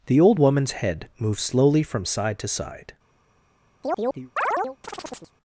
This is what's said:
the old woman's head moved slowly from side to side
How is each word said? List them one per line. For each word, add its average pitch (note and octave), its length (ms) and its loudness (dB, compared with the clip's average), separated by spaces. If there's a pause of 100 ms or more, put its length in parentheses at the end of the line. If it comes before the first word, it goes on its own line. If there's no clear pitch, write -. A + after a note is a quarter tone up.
the B2+ 120 4
old F#3+ 200 6
woman's C#3 360 4
head F2 360 -6 (100)
moved G#2+ 220 -4
slowly C#3+ 420 4
from G#2+ 240 -6
side G#2+ 340 -4
to - 80 -8
side - 460 -10 (2750)